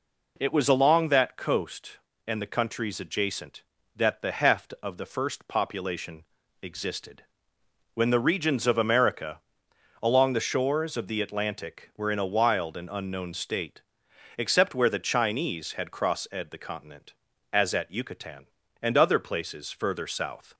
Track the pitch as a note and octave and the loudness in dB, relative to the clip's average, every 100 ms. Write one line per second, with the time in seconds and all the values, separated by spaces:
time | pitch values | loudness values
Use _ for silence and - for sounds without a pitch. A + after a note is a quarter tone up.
0 | _ _ _ _ C3 D3+ C3+ C3 C#3 E3 | _ _ _ _ 0 2 4 6 6 6
1 | D#3+ C#3 B2 - - A#2+ E2+ - - - | 6 4 2 -2 0 0 0 -12 -16 -20
2 | _ _ - A2 G2+ - A2+ - A2 F#2+ | _ _ -6 -4 -2 -2 -2 -2 -6 -6
3 | E2+ - G2+ - D2+ - _ _ _ - | -6 -2 -2 -4 -12 -18 _ _ _ 0
4 | A2+ - F#2+ - C#3+ G#2 - - G2+ F2+ | 0 0 -6 2 2 2 -2 -10 -10 -8
5 | F#2 - C3+ - - A2 G2 G2 F#2 F2 | -8 -4 -4 -6 -4 -2 0 -2 -4 -6
6 | - D#2+ _ _ _ _ F#2 - G2 - | -8 -14 _ _ _ _ -14 -6 -6 -6
7 | - C#2+ _ _ _ _ _ _ _ - | -12 -20 _ _ _ _ _ _ _ 0
8 | A#2 A#2+ C3 F#3+ D#3 C3 B2 A2+ A2 A#2+ | 4 4 2 2 0 2 2 2 4 4
9 | A#2 - D#2 D#2 _ _ _ _ _ _ | 4 0 -12 -12 _ _ _ _ _ _
10 | A#2+ C3 C3+ A#2+ - C3+ C3 D3+ D#3+ B2+ | 2 4 4 2 0 0 0 0 -2 -6
11 | G2 A2 G2+ G#2 G#2+ G2+ E2 - - - | -4 -4 -2 -2 -4 -4 -12 -12 -20 -6
12 | G#2+ G#2 F#2+ G#2 A#2 G#2 E2 E2 E2+ G2+ | -2 0 0 2 4 2 -2 -6 -8 -6
13 | F#2+ F#2 F2+ E2+ - G#2 E2+ - _ _ | -4 -4 -6 -8 -6 -4 -6 -12 _ _
14 | _ _ - - A#2 - F#3 B2+ A#2+ G2+ | _ _ -14 -8 0 2 2 4 2 2
15 | - B2+ A2 A#2 E3 E2 D2+ - F2 - | 0 2 2 0 -4 -6 -8 -8 -8 -2
16 | F#2+ E2+ - G2 E2 D#2+ - E2 D2+ D2 | 0 0 -4 -8 -8 -12 -10 -10 -10 -18
17 | - _ _ _ _ G#2 G2 F#2 E2 G2+ | -20 _ _ _ _ 0 2 0 -4 -8
18 | B2+ - - C#2 - _ _ _ A#2 C3 | -8 -10 -12 -16 -20 _ _ _ 2 6
19 | E3+ D#3 - F2+ E2 D#2 C#2+ - G#2 F2 | 6 4 0 -4 -4 -10 -12 -4 -2 -2
20 | D#2+ - D2+ A1 - | -6 -4 -6 -8 -18